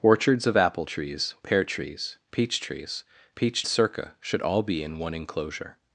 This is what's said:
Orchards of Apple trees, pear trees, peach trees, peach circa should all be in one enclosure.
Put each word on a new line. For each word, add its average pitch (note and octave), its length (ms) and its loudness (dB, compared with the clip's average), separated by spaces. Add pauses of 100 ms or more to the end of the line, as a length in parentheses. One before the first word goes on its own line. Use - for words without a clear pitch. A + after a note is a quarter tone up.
Orchards A#2+ 440 6
of A2 100 4
Apple F2 300 4
trees, D2 560 -6
pear G2 200 2
trees, - 540 -8 (160)
peach A#2+ 300 -2
trees, - 420 -10 (320)
peach - 300 -2
circa - 560 0
should - 200 -4
all G2 200 2
be F#2 200 -2
in D#2 160 -8
one E2 160 -4
enclosure. D#2 640 -8 (180)